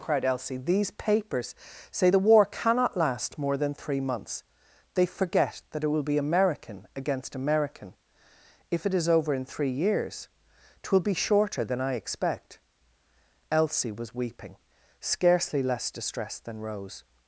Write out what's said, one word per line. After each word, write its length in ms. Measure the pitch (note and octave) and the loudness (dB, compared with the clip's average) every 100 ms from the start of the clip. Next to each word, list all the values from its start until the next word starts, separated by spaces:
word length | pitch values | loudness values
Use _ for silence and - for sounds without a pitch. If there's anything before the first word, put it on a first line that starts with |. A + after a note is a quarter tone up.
cried 240 | - D3 | 0 0
Elsie; 320 | B2+ B2+ - C3 | 2 -2 -4 -6
"these 320 | C3+ F#3+ G3+ | 0 0 0
papers 640 | - - G#3+ - C3 - - - - - | -4 2 2 2 -4 -4 -12 -20 -20 -12
say 180 | - F3+ | 2 4
the 140 | F#3+ | 6
war 240 | G3 A3 | 8 8
cannot 520 | G#3 - A3+ A#3+ B3 F#3 | 6 0 0 2 0 2
last 400 | D#3 A#2+ - - | 0 0 -6 -4
more 200 | C#3 C#3 | -2 0
than 180 | C#3+ | -2
three 240 | C#3+ - C#3 | -4 -4 -2
months." 460 | C3+ A#2+ - - _ _ _ _ _ | -2 -4 -6 -14 _ _ _ _ _
"They 100 | - | 0
forget 560 | F3+ - F3+ F#3+ C3 - _ | 0 0 0 2 0 -2 _
that 120 | D3 | -4
it 60 | D3+ | 0
will 160 | D3+ | 0
be 120 | C#3+ D3 | 2 0
American 720 | C#3+ E3+ F#3+ C#3+ - F#2+ G#2 | 2 2 2 0 -10 -14 -12
against 400 | - C3+ C3 - | -8 -4 -4 -4
American. 600 | C3 C#3 D#3 C#3+ - F#2+ - _ _ _ _ - _ _ | -4 0 0 0 -6 -16 -16 _ _ _ _ -20 _ _
If 160 | E3+ G3 | -2 0
it 80 | |
is 140 | F3+ E3 | 0 2
over 260 | E3 D3 | 2 2
in 100 | C3+ | -2
three 280 | C3 - C#3 | -4 -2 -2
years, 560 | B2+ F#3+ F#3 F2+ - - _ _ _ - _ | 0 0 0 -2 -8 -16 _ _ _ -20 _
'twill 180 | - F#3+ | 0 2
be 140 | F#3+ | 2
shorter 500 | F#3 - G#3 G#3 - | -2 2 2 2 -2
than 160 | A2 B2+ | -2 -2
I 140 | C3 | -2
expect." 680 | B2 - - F3+ G#2+ _ - _ _ _ _ _ _ _ _ _ | -4 -6 -4 -2 -2 _ -20 _ _ _ _ _ _ _ _ _
Elsie 400 | D#3 D#3 - A#2 | 2 2 0 -4
was 240 | G#2 A#2 | -6 -8
weeping, 400 | B2 B2 - G2 - _ _ _ _ | -4 -6 -6 -16 -16 _ _ _ _
scarcely 600 | - - F3 F3 - C#3+ | -8 2 4 4 2 -2
less 280 | B2+ A#2+ - | 0 -2 -4
distressed 540 | A#2 - - G#2+ - | -8 -8 -6 -8 -10
than 160 | - A2 | -10 -8
Rose. 420 | A2 G#2 G2 - _ _ | -8 -8 -10 -14 _ _